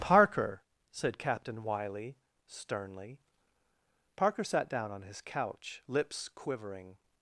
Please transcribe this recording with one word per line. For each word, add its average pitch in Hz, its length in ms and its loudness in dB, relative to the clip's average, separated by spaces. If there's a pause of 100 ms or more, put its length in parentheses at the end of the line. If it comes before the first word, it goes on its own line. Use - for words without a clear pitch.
"Parker," 143 600 6 (280)
said - 280 -2
Captain 113 440 -4
Wiley, 104 540 -4 (300)
sternly. 101 720 -8 (960)
Parker 202 280 2
sat 151 260 0
down 110 220 -2
on 101 100 -8
his 95 200 -14
couch, - 640 -6
lips - 420 -2
quivering. 98 680 -8 (240)